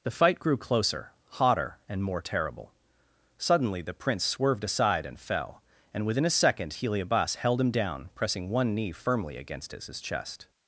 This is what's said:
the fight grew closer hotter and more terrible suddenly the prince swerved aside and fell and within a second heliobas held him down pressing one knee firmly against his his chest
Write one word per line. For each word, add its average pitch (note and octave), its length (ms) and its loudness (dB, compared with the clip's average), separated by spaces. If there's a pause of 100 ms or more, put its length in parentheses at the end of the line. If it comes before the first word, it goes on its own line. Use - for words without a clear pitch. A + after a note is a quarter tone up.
the B2 80 -2
fight E3+ 280 4
grew D3+ 180 2
closer - 540 0 (180)
hotter A#2 480 2 (100)
and G2 160 -2
more F#2+ 200 -2
terrible D2+ 480 -4 (680)
suddenly A2 460 2
the - 100 -6
prince A2 300 -2
swerved C3 400 0
aside G2+ 420 2
and C2 140 -10
fell - 420 -4 (320)
and G#2+ 140 -2
within A#2+ 180 2
a E3+ 60 2
second G#2 420 2
heliobas G#2 600 0
held B2 260 2
him B2+ 80 4
down F#2+ 460 -2
pressing F#2+ 340 -4
one A#2 240 0
knee G#2 200 -2
firmly F2+ 440 -2
against C#2 360 -10
his - 160 -12
his C2+ 120 -12
chest - 500 -8 (180)